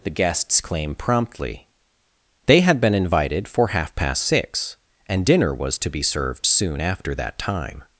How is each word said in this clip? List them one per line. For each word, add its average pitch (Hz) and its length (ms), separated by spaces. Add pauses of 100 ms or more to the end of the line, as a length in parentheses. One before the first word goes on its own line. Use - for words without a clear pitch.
The 98 60
guests 90 520
claim 76 360
promptly. 117 720 (760)
They 165 160
had 175 180
been 110 140
invited 85 540
for 117 200
half 85 260
past 67 300
six, - 540 (320)
and 95 180
dinner 131 280
was 67 260
to - 100
be 73 120
served 67 440
soon 78 360
after 80 340
that - 240
time. 78 460 (160)